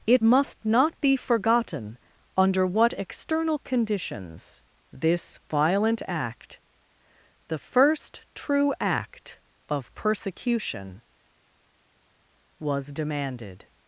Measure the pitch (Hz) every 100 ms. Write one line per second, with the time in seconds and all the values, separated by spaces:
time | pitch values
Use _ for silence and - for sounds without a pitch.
0 | - 240 220 262 277 - 220 226 302 -
1 | 277 269 - 233 220 233 226 143 107 117
2 | _ _ _ - 190 185 185 196 233 -
3 | 196 - - 320 320 302 - 247 220 202
4 | - 120 87 82 - - _ _ _ 135
5 | 160 175 - - _ 147 156 196 220 226
6 | - 170 120 - - - _ _ _ _
7 | _ _ _ _ _ 156 - 247 285 311
8 | - - _ - - 285 285 - 196 131
9 | 110 - - - _ _ _ 147 - -
10 | 208 214 196 - 247 233 - 104 95 95
11 | _ _ _ _ _ _ _ _ _ _
12 | _ _ _ _ _ _ 151 139 135 147
13 | 151 147 139 127 104 95 - _